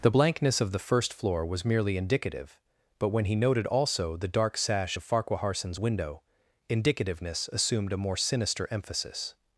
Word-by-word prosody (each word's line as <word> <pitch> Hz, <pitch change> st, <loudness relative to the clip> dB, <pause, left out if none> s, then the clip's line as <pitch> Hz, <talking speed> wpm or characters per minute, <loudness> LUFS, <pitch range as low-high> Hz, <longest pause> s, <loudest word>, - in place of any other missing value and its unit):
The 120 Hz, -, +6 dB
blankness 140 Hz, -1 st, +4 dB
of 110 Hz, -5 st, +1 dB
the 100 Hz, -, -2 dB
first 125 Hz, +4 st, +1 dB
floor 85 Hz, -6 st, -1 dB
was 90 Hz, +1 st, -4 dB
merely 110 Hz, -4 st, +2 dB
indicative 95 Hz, +9 st, -3 dB, 0.4 s
but 105 Hz, -, +1 dB
when 110 Hz, 0 st, +1 dB
he 105 Hz, +2 st, 0 dB
noted 120 Hz, 0 st, +3 dB
also 125 Hz, -, +1 dB
the 100 Hz, -, -4 dB
dark 110 Hz, +4 st, +1 dB
sash 95 Hz, -5 st, +1 dB
of 90 Hz, -, -6 dB
Farquaharson's 100 Hz, -2 st, -2 dB
window 95 Hz, -9 st, -3 dB, 0.5 s
indicativeness 110 Hz, -, 0 dB
assumed 105 Hz, -5 st, +1 dB
a 95 Hz, -, -1 dB
more 95 Hz, -1 st, -2 dB
sinister -, -, +1 dB
emphasis. -, -, -4 dB
105 Hz, 165 wpm, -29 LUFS, 95-115 Hz, 0.5 s, The